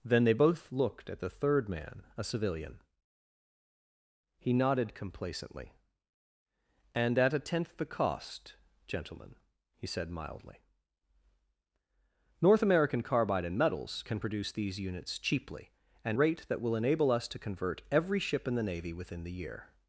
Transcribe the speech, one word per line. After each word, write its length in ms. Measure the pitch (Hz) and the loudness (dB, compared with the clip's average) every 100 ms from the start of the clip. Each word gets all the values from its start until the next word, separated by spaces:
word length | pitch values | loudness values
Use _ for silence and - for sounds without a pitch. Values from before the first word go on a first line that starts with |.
Then 200 | 113 120 | 4 6
they 100 | 117 | 6
both 380 | 113 151 170 - | 8 6 4 -6
looked 380 | 131 123 - - | 0 0 -2 -10
at 100 | 92 | -6
the 100 | 90 | -6
third 400 | - 143 143 101 | -2 2 2 0
man, 380 | 80 73 - - - | -6 -8 -14 -14 -10
a 60 | |
civilian. 580 | 107 113 104 80 76 - _ _ _ _ _ _ _ _ _ _ _ _ _ _ _ _ | -6 -2 -2 -2 -8 -14 _ _ _ _ _ _ _ _ _ _ _ _ _ _ _ _
He 140 | 127 | 0
nodded 420 | 123 131 131 110 | 2 2 0 -2
complacently. 800 | - 98 - 90 - - - 64 - _ _ _ _ _ _ _ _ _ _ _ | -6 -12 -8 -8 -8 -10 -12 -14 -18 _ _ _ _ _ _ _ _ _ _ _
"And 240 | 120 117 120 | -2 2 4
at 160 | 131 | 2
a 40 | 143 | 0
tenth 380 | - 170 170 - | -2 -4 -4 -6
the 80 | |
cost, 720 | 156 - 123 - - - - - _ _ - | -8 -2 -2 -2 -10 -16 -18 -20 _ _ -8
gentlemen," 480 | 85 76 - 50 - _ _ _ | -6 -6 -14 -16 -20 _ _ _
he 100 | _ | _
said 240 | - - 82 | -8 -6 -6
mildly. 520 | 85 71 62 - - _ _ _ _ _ _ _ _ _ _ _ _ _ _ _ _ _ _ | -6 -8 -10 -16 -20 _ _ _ _ _ _ _ _ _ _ _ _ _ _ _ _ _ _
"North 220 | 170 214 | 6 8
American 400 | 208 175 147 127 | 6 6 4 0
Carbide 420 | - 123 104 95 | 2 2 4 2
and 120 | 85 95 | 0 2
Metals 440 | 156 80 60 - | 2 0 -6 -10
can 180 | - 107 | -6 -4
produce 360 | 107 104 98 | -2 -4 -6
these 260 | - 101 95 | -4 -4 -4
units 400 | 95 90 - - | -6 -6 -8 -8
cheaply, 520 | - 143 - 76 - _ _ _ | -2 -2 -4 -14 -14 _ _ _
and 120 | 113 110 | -4 2
rate 300 | 156 165 - | 2 0 -4
that 140 | 113 | -2
will 160 | 117 113 | 0 0
enable 340 | 120 160 143 | 2 2 2
us 160 | 117 - | 2 -2
to 120 | - | -8
convert 440 | 110 95 92 82 - | -8 -4 -4 -4 0
every 300 | 143 180 202 | 0 2 -2
ship 260 | - 139 131 | 0 -2 0
in 80 | |
the 80 | 123 | 0
Navy 300 | 104 85 85 | 0 -2 -6
within 320 | 85 90 87 | -8 -8 -8
the 80 | 85 | -8
year." 420 | 90 76 57 - _ | -8 -8 -10 -16 _